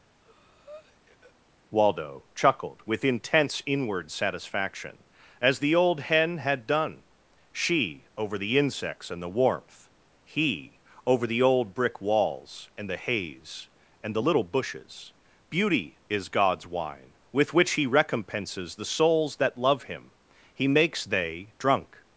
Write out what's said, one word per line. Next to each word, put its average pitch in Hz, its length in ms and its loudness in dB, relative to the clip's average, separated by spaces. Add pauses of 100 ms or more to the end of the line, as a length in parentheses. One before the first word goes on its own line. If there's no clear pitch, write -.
(1700)
Waldo 82 640 0
chuckled - 500 0
with 110 200 -2
intense 135 600 0
inward 107 460 -4
satisfaction 95 960 -6 (360)
as 131 200 2
the 147 140 2
old 175 260 4
hen 160 380 0
had 135 280 -4
done 147 360 -2 (500)
she, 101 520 -2 (120)
over 104 220 -4
the 107 180 0
insects 120 540 -2
and 87 100 -8
the 87 80 -6
warmth; 104 600 0 (340)
he, 117 560 -4 (260)
over 123 220 2
the 117 160 0
old 127 320 2
brick 123 260 -2
walls, 95 760 -2
and 95 120 -10
the 87 80 -4
haze, 87 720 -6 (320)
and 110 140 -6
the 110 80 0
little 135 240 2
bushes. - 680 -6 (340)
Beauty 156 480 -2 (140)
is 98 180 -2
God's 92 380 2
wine, 76 500 -8 (160)
with 139 220 2
which 175 180 4
He 147 140 0
recompenses 110 880 0
the 104 80 -10
souls 160 540 2
that 131 180 0
love 127 280 2
Him; 65 280 -14 (420)
He 135 140 0
makes 151 380 2
they 92 520 -2
drunk. - 460 0 (120)